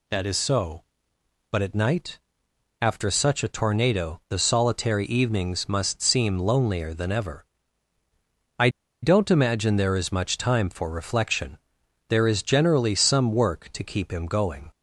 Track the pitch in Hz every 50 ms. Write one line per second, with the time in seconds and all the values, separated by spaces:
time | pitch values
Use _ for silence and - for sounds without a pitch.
0 | _ _ 107 98 95 101 92 - - - 139 123 92 80 80 82 _ _ _ _
1 | _ _ _ _ _ _ _ _ _ _ - 104 98 95 - 104 107 120 165 175
2 | _ - - - _ _ _ _ _ _ _ _ _ _ _ _ 120 113 - -
3 | - 101 - - - 143 139 - - 110 - - 113 107 107 107 120 127 113 92
4 | 85 - 90 - _ _ 101 92 - - 123 117 120 120 113 - - 117 107 104
5 | 101 - 117 123 127 117 107 98 90 92 92 - - - 101 98 98 - - _
6 | - - - 131 117 104 95 90 90 101 120 139 127 110 95 85 80 78 82 82
7 | 87 92 98 117 107 85 71 - - _ _ _ _ _ _ _ _ _ _ _
8 | _ _ _ _ _ _ _ _ _ _ _ - 123 127 - _ _ _ _ _
9 | - 156 175 208 202 - 190 151 131 117 117 110 101 110 104 101 98 95 95 95
10 | 87 - 95 92 90 - - - - 123 123 117 101 87 - - 87 80 82 82
11 | - - - 113 110 - - - - 73 76 - _ _ _ _ _ _ _ _
12 | _ _ 113 113 113 113 107 98 - - 139 139 156 170 160 135 120 110 101 -
13 | - - 139 139 127 117 107 117 120 95 80 - - - - - 104 - - 104
14 | 90 - 98 85 82 85 - 107 104 90 76 71 71 - _ _